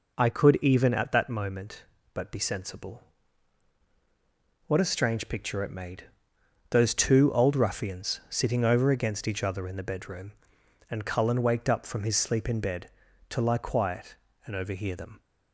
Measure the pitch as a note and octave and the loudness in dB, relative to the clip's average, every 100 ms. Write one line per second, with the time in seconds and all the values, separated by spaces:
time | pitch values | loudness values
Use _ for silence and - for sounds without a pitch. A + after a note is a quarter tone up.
0 | _ - A#2+ - D3 C#3+ C#3 B2+ B2+ A2+ | _ 0 0 6 6 6 4 4 4 2
1 | - A#2+ - A2+ G2+ F#2+ G2+ - - _ | 2 0 0 -4 -4 -6 -12 -16 -20 _
2 | _ - F2+ G2 - G2 F#2 - F#2+ A2 | _ -10 -8 -8 -6 -6 -8 -14 -14 -14
3 | _ _ _ _ _ _ _ _ _ _ | _ _ _ _ _ _ _ _ _ _
4 | _ _ _ _ _ _ _ D#3 F#3 - | _ _ _ _ _ _ _ 0 0 0
5 | A#2+ A2+ - G#2 - G2+ G2+ F#2 F2+ F#2 | 0 -2 -4 -8 -6 -6 -6 -8 -12 -14
6 | - _ _ _ _ _ _ A#2+ A#2 - | -18 _ _ _ _ _ _ 2 4 2
7 | - C3+ C#3+ - C3 C#3 G#2 - G2+ F#2 | 6 6 6 4 2 4 0 -2 -8 -8
8 | G2 - - - A#2 B2 A#2 A#2+ C3+ C3 | -8 -8 -8 -4 0 2 2 4 2 2
9 | A2 G2+ - G#2 G2 F#2+ F#2 F#2+ F#2+ F#2+ | -2 -2 -4 -4 -4 -4 -6 -8 -6 -8
10 | - F#2 G2 - _ _ _ _ _ A2 | -8 -12 -12 -18 _ _ _ _ _ -8
11 | G#2 - A2+ B2 A#2+ A#2 - A2+ - A2 | -2 0 2 2 2 0 0 -2 -2 -6
12 | G#2+ G#2 - A2+ G#2 A2+ G2 F2+ - _ | -2 -2 0 -2 0 -2 -2 -6 -10 _
13 | _ _ _ - A#2 A#2 - B2 G2 F#2 | _ _ _ -2 0 0 0 0 0 -4
14 | - - _ _ - G2 F#2 F#2 G2 F2+ | -12 -20 _ _ -10 -6 -6 -6 -6 -6
15 | G2 G#2+ _ _ _ | -10 -16 _ _ _